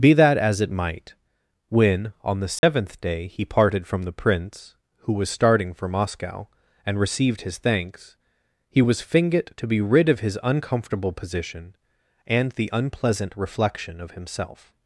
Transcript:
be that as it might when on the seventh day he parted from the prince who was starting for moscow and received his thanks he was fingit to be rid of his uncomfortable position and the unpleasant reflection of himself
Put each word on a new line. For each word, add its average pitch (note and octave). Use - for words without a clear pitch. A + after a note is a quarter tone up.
be D3
that D3
as G#2+
it G#2
might F2
when G#2+
on G2
the G2
seventh C#3+
day E2+
he G#2
parted G2+
from F#2+
the F2+
prince F#2
who -
was G2+
starting G#2
for F#2+
moscow G2
and G2+
received A#2
his -
thanks F#2+
he -
was A#2+
fingit E3+
to -
be A2+
rid C3
of C#3
his G#2
uncomfortable A2+
position F2+
and B2
the A2+
unpleasant A2+
reflection G2
of F2
himself -